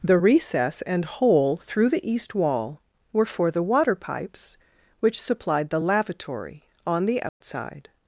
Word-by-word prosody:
The 185 0 +6
recess 180 - +3
and 180 -1 -1
hole 160 - +3
through 220 +3 +2
the 335 -6 -1
east 230 -1 -4
wall 150 - -1 0.3
were 220 0 +3
for 170 -5 -1
the 170 - 0
water 260 - +3
pipes - - -9 0.4
which 220 -1 +2
supplied 155 -11 -1
the 160 +1 -1
lavatory 180 -4 -3 0.2
on 170 +2 0
the 235 +4 0
outside. - - -10
180 Hz, 150 wpm, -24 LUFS, 160-225 Hz, 0.4 s, The